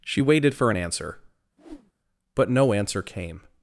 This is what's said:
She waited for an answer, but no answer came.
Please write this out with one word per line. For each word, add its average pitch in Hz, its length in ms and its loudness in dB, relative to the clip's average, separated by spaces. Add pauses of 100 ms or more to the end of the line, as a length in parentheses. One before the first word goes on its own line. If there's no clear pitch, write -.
She - 180 -2
waited 143 340 4
for 120 160 2
an 101 60 0
answer, 87 440 -6 (1160)
but - 140 2
no 127 240 4
answer 101 280 -2
came. 85 400 -12 (220)